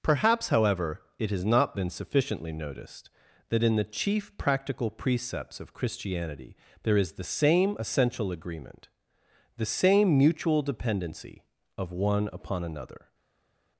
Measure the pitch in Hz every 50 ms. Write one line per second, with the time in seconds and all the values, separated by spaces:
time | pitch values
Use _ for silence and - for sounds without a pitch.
0 | - - 151 131 - 226 233 226 - - 151 117 110 104 98 87 87 78 78 -
1 | _ _ _ _ 107 95 101 90 92 104 117 123 139 - - 101 92 87 - -
2 | - _ - 139 - - 104 64 69 82 80 78 78 73 69 62 - - - -
3 | - - _ _ _ _ _ _ _ _ 117 113 113 113 113 107 104 101 - -
4 | - 202 208 214 202 - _ - - 147 139 131 - - 123 - 123 107 - -
5 | - 131 127 120 - - - 76 65 _ - - 82 - _ - - 117 - -
6 | - 98 92 87 85 80 73 71 64 58 - _ _ _ _ - - 113 107 104
7 | 95 85 - - 90 - - - 147 147 165 180 190 202 208 - 110 - - 143
8 | 127 123 - - 110 95 90 82 - 87 82 78 67 - - - - _ _ _
9 | _ _ _ _ _ _ _ _ _ _ _ - 113 - - - - 185 196 202
10 | 208 190 151 135 135 156 160 - - 165 156 151 143 143 127 - - 120 104 95
11 | 90 82 78 - - - 50 - _ _ _ _ _ _ _ - 95 87 90 87
12 | 98 104 101 104 104 104 - 90 - - 98 90 87 82 78 73 64 - - -
13 | - _ _ _ _ _ _ _ _ _ _ _ _ _ _